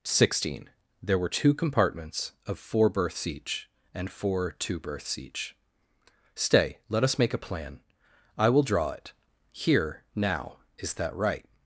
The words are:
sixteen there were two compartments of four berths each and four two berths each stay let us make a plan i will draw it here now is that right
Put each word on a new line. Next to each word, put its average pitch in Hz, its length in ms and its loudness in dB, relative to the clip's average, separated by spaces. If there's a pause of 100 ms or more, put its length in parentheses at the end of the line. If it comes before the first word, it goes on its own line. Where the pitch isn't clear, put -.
sixteen - 640 2 (340)
there 95 140 0
were 90 120 -2
two - 240 4
compartments 98 800 0 (120)
of 98 140 -6
four 110 300 4
berths 90 380 -2
each - 420 -8 (240)
and 92 180 -6
four 92 400 -2
two - 280 -6
berths - 380 -8
each - 380 -10 (800)
stay - 440 2 (100)
let 107 140 2
us 131 160 0
make 120 140 4
a - 40 -4
plan 76 420 -8 (580)
i 110 120 4
will 139 140 6
draw 85 280 0
it - 220 -14 (380)
here 90 520 0 (120)
now 98 420 -2 (200)
is - 180 -8
that 87 200 -4
right 90 300 -2 (200)